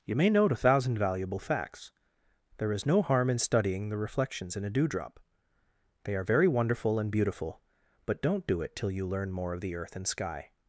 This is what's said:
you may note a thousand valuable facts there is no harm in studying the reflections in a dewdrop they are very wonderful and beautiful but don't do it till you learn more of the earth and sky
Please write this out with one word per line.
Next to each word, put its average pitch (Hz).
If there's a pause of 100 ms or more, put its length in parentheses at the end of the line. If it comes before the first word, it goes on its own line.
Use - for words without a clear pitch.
you 107
may 165
note 208
a -
thousand 127
valuable 95
facts - (680)
there 107
is 104
no 185
harm 127
in 123
studying 104
the 107
reflections 107
in 101
a 101
dewdrop 110 (880)
they 101
are 95
very 135
wonderful 117
and 107
beautiful 101 (440)
but -
don't 180
do 87
it -
till 101
you 95
learn 95
more 90
of 90
the 90
earth 85
and 95
sky 80 (160)